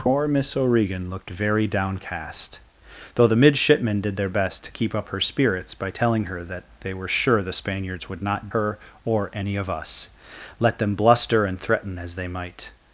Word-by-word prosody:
"Poor 135 +4 +2
Miss 140 -2 0
O'Regan 105 -8 +1
looked 95 0 -10
very 105 +3 +1
downcast, 95 -2 -4 0.6
though 120 -1 +7
the 110 - +2
midshipmen 135 -5 +6
did 100 -1 -3
their 100 -2 -2
best 95 -2 -1
to - - -11
keep - - -3
up - - -4
her 95 - -5
spirits 95 -1 +1
by 95 -1 -5
telling 115 +1 +1
her 90 -3 -7
that 90 +1 -9 0.2
they 95 - -6
were 95 0 -7
sure 115 +2 +3
the 95 0 -6
Spaniards 95 -3 -4
would 95 +1 -9
not 100 +1 -3
her 105 -1 -1 0.3
or 110 -3 0
any 100 -1 -4
of 100 -1 -3
us, 95 - -3 0.5
let - - +3
them 105 -2 0
bluster 115 +1 +5
and 95 -1 -4
threaten 100 -3 -1
as 85 0 -9
they 90 0 -6
might. 90 0 -9
100 Hz, 190 wpm, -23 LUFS, 95-115 Hz, 0.6 s, though